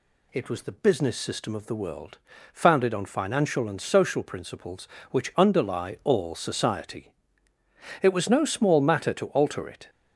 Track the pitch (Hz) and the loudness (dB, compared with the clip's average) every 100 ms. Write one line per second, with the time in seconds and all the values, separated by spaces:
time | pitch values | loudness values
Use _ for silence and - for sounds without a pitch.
0 | _ _ _ 131 - 117 - 101 214 160 | _ _ _ -10 -6 -8 -8 0 2 2
1 | 139 - - - - 107 101 110 92 73 | -2 -2 -8 -8 -8 -10 -8 -6 -6 -8
2 | 80 - _ - - - 180 151 120 104 | -14 -20 _ -20 -20 2 4 4 0 -4
3 | 98 - 95 135 147 - 110 95 - 202 | -6 -6 -4 -2 -2 -2 -4 -8 2 2
4 | 180 127 - 95 87 - 90 92 - - | 2 -2 -6 -12 -12 -14 -12 -14 -16 -20
5 | - 131 - - 202 180 104 90 90 - | -4 -4 -2 4 4 4 0 -4 -6 -6
6 | - 117 85 82 - - 127 92 - - | 0 0 0 -8 -8 0 0 0 -8 -16
7 | _ _ _ _ _ _ _ _ - - | _ _ _ _ _ _ _ _ -18 2
8 | 190 185 165 254 311 - 202 156 139 151 | 2 2 2 2 2 2 4 6 4 2
9 | - - - 139 147 - - - - _ | 0 -4 -2 0 0 -2 -10 -14 -20 _
10 | _ | _